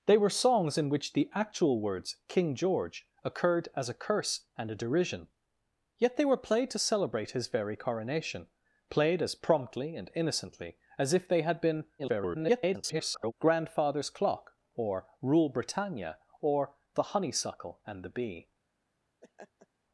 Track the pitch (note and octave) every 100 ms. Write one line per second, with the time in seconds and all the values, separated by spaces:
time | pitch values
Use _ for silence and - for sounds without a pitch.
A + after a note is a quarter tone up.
0 | - G#3+ G3+ - C4 A#3+ D#3+ D#3+ D3 C#3+
1 | - C#3+ D3 G3 G#3+ - E3 A#2 G#2 F#2
2 | - - - - E3+ B2 F#3 D#3 - -
3 | _ _ C3 - F3 E3+ - - B2 -
4 | - G#3 - - _ - A2+ G#2+ A#2 D#3+
5 | F3 F#2 E2+ _ _ _ _ _ _ _
6 | A#3+ B3 D4 C4+ - A3 C4 - - G#3+
7 | D3+ A2+ G#2 C3 A2+ A#2 G#2 G#2+ - A#2
8 | A2+ D#3+ - F#2 F2 _ _ _ _ D#3+
9 | D3+ F3 B2+ - - D#3 B2 A#2+ D3 D#3+
10 | F2+ D#3+ D#3+ - F#2 - F2 - _ -
11 | C3+ F3+ - E3+ D#3 E3 E3 D#3 - _
12 | C3 A2 F#2+ A#2 D#3+ B3 F3 F#3+ - D#3
13 | - - A2+ - D#3 E3 D#3+ - D3 C#3+
14 | C3+ - G3 - - _ _ - A2 F#2
15 | - _ B2+ D#3+ D3+ B2 A#2+ - G3+ C3+
16 | E2 - _ _ D#3 C#3+ C3+ _ _ -
17 | C#3 G#3 E3 - - - F2 - - F#2+
18 | F2+ - A#2+ E2+ - _ _ _ _ _
19 | _ _ - _ G3+ _ - _ _